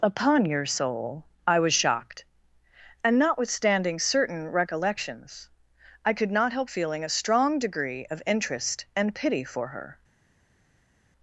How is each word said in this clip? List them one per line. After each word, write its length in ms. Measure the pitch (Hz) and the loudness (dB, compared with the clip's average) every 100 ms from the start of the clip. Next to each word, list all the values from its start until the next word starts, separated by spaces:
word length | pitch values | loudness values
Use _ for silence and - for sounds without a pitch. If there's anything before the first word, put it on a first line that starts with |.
Upon 420 | 208 - 254 294 | 0 2 4 4
your 200 | 180 147 | 4 0
soul 600 | 139 - 135 117 117 147 - _ | -2 -2 -2 -2 -6 -8 -14 _
I 140 | - 170 | 2 4
was 160 | 165 | 4
shocked; 500 | - 147 117 - - - _ _ _ _ - - - | 4 2 0 -4 -20 -20 _ _ _ _ -20 -20 -2
and, 160 | 226 247 | 2 4
notwithstanding 800 | 311 302 240 - 214 196 180 165 | 4 2 -2 0 2 2 0 -2
certain 480 | - - - 170 160 | 0 2 0 -4 -2
recollections, 1000 | 175 175 160 190 208 - 117 127 - - _ _ _ - - | 0 0 0 -2 -2 -8 -12 -16 -18 -20 _ _ _ -20 -4
I 100 | 220 | -2
could 180 | 220 214 | 0 0
not 220 | 202 240 | 2 0
help 180 | 247 262 | 0 -4
feeling 340 | 190 160 156 | -4 -4 -4
a 60 | 156 | -4
strong 500 | - - 226 277 302 | -4 2 2 4 2
degree 480 | 233 165 135 127 - | -2 -2 -4 -6 -8
of 120 | 156 - | -6 0
interest 580 | 214 - 123 - - - | 0 0 -4 -4 -8 -6
and 200 | 196 208 | -2 -2
pity 280 | 208 285 175 | 0 -2 -2
for 260 | 131 127 120 | -4 -6 -6
her. 300 | 135 67 - _ _ _ _ _ _ _ _ _ _ _ _ | -8 -12 -18 _ _ _ _ _ _ _ _ _ _ _ _